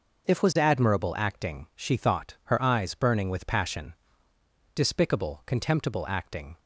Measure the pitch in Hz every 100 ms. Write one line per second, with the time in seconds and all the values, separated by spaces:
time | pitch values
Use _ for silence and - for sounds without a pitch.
0 | _ _ - 180 196 156 151 131 117 101
1 | 90 - 104 - 92 71 - - - 127
2 | 120 90 - - - 117 131 117 92 -
3 | 123 110 95 92 - 110 87 - 78 -
4 | _ _ _ _ _ _ _ - 143 -
5 | 170 120 87 - - 123 - 156 127 101
6 | 73 95 - 85 71 80